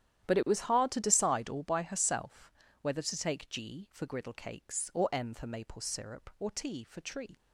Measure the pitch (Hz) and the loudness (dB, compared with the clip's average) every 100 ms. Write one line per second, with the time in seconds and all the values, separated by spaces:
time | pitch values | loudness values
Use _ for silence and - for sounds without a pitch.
0 | _ _ - 185 - 202 - 233 262 247 | _ _ 4 4 6 2 4 4 4 2
1 | 208 - 185 123 117 135 151 165 170 196 | 6 6 6 4 0 -6 0 0 0 0
2 | - 135 - - - _ - _ 147 143 | 2 0 -2 -16 -20 _ -20 _ -2 -2
3 | - 175 175 139 - - 110 131 202 - | -2 -2 -2 -2 -4 -8 -8 -10 -14 -8
4 | 143 131 120 - 117 113 - - - - | -4 -4 -6 -10 -10 -10 -8 -6 -4 0
5 | 190 135 120 113 120 113 113 - - - | 2 2 -2 -6 -6 -6 -8 -8 -6 -6
6 | 104 123 - - 208 - 294 156 113 - | -8 -12 -14 -6 -6 -4 -6 -6 -8 -10
7 | - 277 247 - _ | -8 -8 -10 -16 _